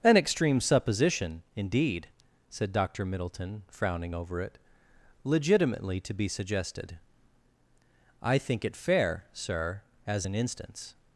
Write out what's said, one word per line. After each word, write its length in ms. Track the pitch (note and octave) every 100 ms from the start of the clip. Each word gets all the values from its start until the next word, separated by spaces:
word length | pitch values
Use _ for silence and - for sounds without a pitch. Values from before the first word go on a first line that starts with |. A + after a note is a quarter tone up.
"An 140 | A#3 G#3+
extreme 440 | D#3 - D#3+ C3
supposition, 800 | - C3+ - G2+ D#3+ - E2 D#2+ _
indeed," 520 | - G2 A#2+ D#3 E2+ - _ _ _ _
said 220 | - -
Doctor 340 | G2+ F#2+ -
Middleton, 560 | F#2+ F#2 F2 - F#2 G#2+ -
frowning 480 | - G2 F2 E2+
over 280 | E2+ F2 F2
it; 160 | F#2 - _ _ _ - - _
"legitimately 760 | C3 D#3 D3+ G#3 D3+ - F#2+ F#2
to 140 | -
be 160 | G#2+ G2+
suggested." 720 | - G2 G2+ E2+ - - E2+ _ _ _ _ _ _ _ _ _ _ _ _
"I 140 | A2+ C3+
think 260 | - A#2+
it 140 | G#2+ -
fair, 480 | - F3+ F#2 E2+ -
sir, 480 | - - E2+ E2 G2+ _ _ -
as 180 | G#2
an 120 | F#2+
instance." 600 | G#2 A#2+ - - - - - _